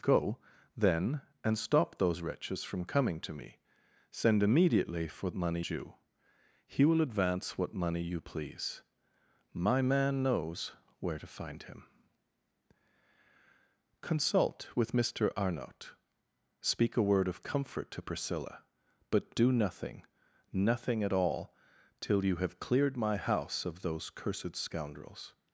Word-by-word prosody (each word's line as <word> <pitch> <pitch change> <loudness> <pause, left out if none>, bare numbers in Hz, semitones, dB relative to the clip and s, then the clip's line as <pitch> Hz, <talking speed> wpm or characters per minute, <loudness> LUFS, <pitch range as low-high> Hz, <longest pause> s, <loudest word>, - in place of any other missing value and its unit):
Go, - - +3 0.4
then, 100 - +2 0.2
and 110 0 +2
stop 95 -6 +3
those 90 -2 +2
wretches 85 - -5
from 90 -1 -4
coming 120 - +1
to - - -6
me, 70 -4 -13 0.5
send 110 -3 +3
immediately 105 - +4
for 90 +4 -5
money 85 -1 -1
Jew! 85 - -5 0.8
he 140 - +6
will 165 0 +6
advance 95 -10 0
what - - -2
money 85 -1 -1
you 85 -1 -4
please, 75 -3 -6 0.7
my 115 +10 +2
man 135 +1 +3
knows 85 -11 -1 0.2
where 80 -3 -3
to - - -13
find - - -10
him; - - -16 2.1
consult - - +2
with 115 -1 +1
Mister 120 -3 +2
Arnott, 95 -8 -4 0.7
speak 115 0 +2
a 110 -4 +4
word 95 -2 +4
of 90 +2 -4
comfort 140 -2 -4
to - - -9
Priscilla, - - -5 0.5
but - - +1
do 125 +3 +5
nothing, 110 -7 -1 0.5
nothing 115 +3 +1
at 100 -1 0
all, 90 -3 0 0.4
till 100 -2 +2
you 95 -2 +2
have 90 0 -3
cleared 135 +2 +2
my 105 -3 +1
house 95 - -1
of 90 +1 -6
those 80 -2 -4
cursed - - -5
scoundrels!" 75 -2 -7
100 Hz, 130 wpm, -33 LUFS, 85-120 Hz, 2.1 s, he